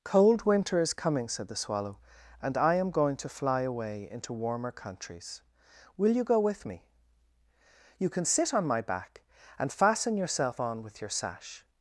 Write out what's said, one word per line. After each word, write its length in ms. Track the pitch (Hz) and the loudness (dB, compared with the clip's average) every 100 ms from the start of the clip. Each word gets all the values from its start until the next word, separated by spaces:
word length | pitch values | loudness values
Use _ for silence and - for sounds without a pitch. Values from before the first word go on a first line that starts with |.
"Cold 400 | - 196 208 233 | 4 6 8 6
winter 360 | 208 202 190 175 | 4 2 2 0
is 140 | 165 | 0
coming," 360 | - 170 143 117 | 0 0 0 -2
said 180 | - 101 | -8 -8
the 80 | |
swallow, 440 | 107 - 104 101 98 - - - - | -8 -4 -2 -2 -8 -20 -20 -20 -6
"and 160 | 135 127 | -4 2
I 180 | 151 | 4
am 160 | 180 185 | 4 2
going 260 | 165 147 135 | 2 2 0
to 120 | 143 | -8
fly 320 | - 135 131 | -2 0 0
away 480 | 131 120 110 104 101 | 0 -4 -6 -8 -10
into 240 | 117 - | -12 -10
warmer 380 | 117 117 120 123 | -4 -4 -2 -6
countries. 720 | - 110 95 - 85 - - _ _ _ - - - | -8 -12 -12 -12 -14 -14 -16 _ _ _ -20 -20 0
Will 180 | 208 | 2
you 80 | 240 | 2
go 160 | 240 226 | 4 4
with 280 | 208 202 | 4 -2
me? 220 | - 87 _ _ _ _ _ _ _ _ _ _ - _ | -10 -12 _ _ _ _ _ _ _ _ _ _ -20 _
You 120 | 185 | -2
can 160 | 185 | -2
sit 280 | 165 - 330 | 0 0 2
on 120 | 247 | 0
my 160 | 160 113 | 0 0
back, 400 | 110 92 - - _ _ - - | 0 -6 -6 -20 _ _ -20 -6
and 140 | 139 | -6
fasten 460 | - 196 214 240 214 | 4 4 4 -2 -2
yourself 440 | 180 - 131 120 | -2 -2 -2 -2
on 240 | 120 113 | -4 -4
with 180 | 110 - | -10 -12
your 80 | 104 | -8
sash. 560 | - 101 85 - - _ _ | -6 -6 -8 -16 -18 _ _